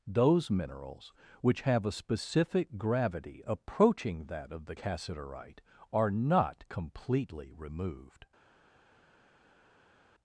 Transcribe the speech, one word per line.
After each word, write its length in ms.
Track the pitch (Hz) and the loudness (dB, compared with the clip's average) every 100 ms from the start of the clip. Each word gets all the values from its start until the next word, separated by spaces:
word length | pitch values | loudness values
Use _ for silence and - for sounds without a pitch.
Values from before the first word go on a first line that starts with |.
| - | 0
Those 420 | 98 131 175 - | 4 6 6 4
minerals 640 | 95 76 69 67 - - _ - - | 0 0 -8 -12 -14 -18 _ -20 0
which 200 | 120 123 | 2 2
have 240 | 135 120 101 | 2 2 2
a 60 | |
specific 840 | - - 113 - 156 170 185 - 104 | -6 -4 -4 0 0 2 0 -2 -4
gravity 640 | 110 123 117 85 76 65 - | 0 2 0 -2 -10 -14 -6
approaching 800 | 110 - - 220 - 110 82 67 | -6 -6 6 6 6 -4 -6 -8
that 260 | 78 67 | -10 -8
of 140 | 80 78 | -12 -10
the 100 | |
cassiterite 880 | 82 101 92 - 78 69 65 - - _ - - | -8 -6 -6 -6 -10 -10 -12 -14 -20 _ -20 -4
are 180 | 110 110 | 0 2
not 540 | 101 131 180 80 - - | 2 4 4 2 -4 -10
completely 840 | - 80 - - 131 131 78 69 | -8 -8 -10 -2 0 0 -10 -12
removed. 720 | 78 76 80 95 71 67 _ - _ _ _ _ _ _ _ _ _ _ _ _ _ _ _ _ _ _ _ | -14 -10 -6 -6 -6 -16 _ -20 _ _ _ _ _ _ _ _ _ _ _ _ _ _ _ _ _ _ _